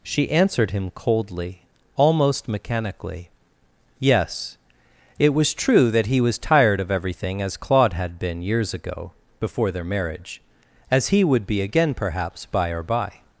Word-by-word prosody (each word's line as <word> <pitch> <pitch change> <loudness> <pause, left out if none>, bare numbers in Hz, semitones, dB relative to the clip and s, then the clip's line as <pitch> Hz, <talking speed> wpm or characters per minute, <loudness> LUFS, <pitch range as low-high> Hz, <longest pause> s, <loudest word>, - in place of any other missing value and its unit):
She 145 - -1
answered 155 - +3
him 95 -2 -4
coldly, 95 -6 -3 0.3
almost 145 -1 +3
mechanically. 105 -5 -6 0.7
Yes; - - +1 0.6
it 150 0 +5
was 155 0 +2
true 135 - +4
that 110 -2 +2
he 130 +2 +2
was 120 -2 +1
tired 130 -11 +4
of 95 - -4
everything, 95 +1 -4
as 95 -2 -4
Claude 130 -6 +3
had 85 0 -6
been 85 -1 -5
years 110 +2 -1
ago, - - -9 0.3
before - - -2
their 90 -1 -7
marriage, 90 -3 -6 0.5
as 130 0 +2
he 200 0 +4
would 130 - +2
be 100 0 -2
again 145 +10 +1
perhaps 90 -6 -5
by 85 - -1
or 85 0 -5
by. 115 +8 -4
105 Hz, 150 wpm, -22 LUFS, 90-130 Hz, 0.7 s, it